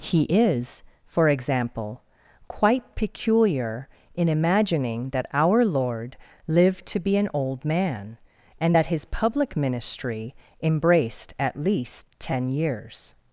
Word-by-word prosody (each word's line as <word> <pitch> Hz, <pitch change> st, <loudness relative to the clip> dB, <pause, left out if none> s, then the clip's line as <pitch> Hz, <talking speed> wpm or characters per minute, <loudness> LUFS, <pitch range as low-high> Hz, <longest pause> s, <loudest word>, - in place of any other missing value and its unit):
He 165 Hz, -3 st, +2 dB
is, 165 Hz, -, +2 dB, 0.2 s
for 165 Hz, -2 st, +3 dB
example, 125 Hz, -5 st, -2 dB, 0.5 s
quite 235 Hz, +4 st, +1 dB
peculiar 185 Hz, -, 0 dB, 0.3 s
in 170 Hz, -1 st, +2 dB
imagining 155 Hz, -, +1 dB
that 130 Hz, -2 st, -3 dB
our 175 Hz, +12 st, +4 dB
Lord 125 Hz, -, -2 dB, 0.3 s
lived 180 Hz, +3 st, +3 dB
to 210 Hz, -, -2 dB
be 200 Hz, +2 st, +1 dB
an 205 Hz, 0 st, +1 dB
old 135 Hz, -2 st, -3 dB
man, 150 Hz, -, -2 dB, 0.4 s
and 165 Hz, +1 st, +3 dB
that 165 Hz, -1 st, +5 dB
His 165 Hz, -3 st, 0 dB
public 235 Hz, -, -1 dB
ministry 125 Hz, -3 st, -3 dB, 0.2 s
embraced 160 Hz, -4 st, +2 dB
at 135 Hz, 0 st, -2 dB
least 145 Hz, -, -2 dB
ten 130 Hz, 0 st, -2 dB
years. 135 Hz, -, -4 dB
155 Hz, 120 wpm, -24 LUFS, 125-180 Hz, 0.5 s, that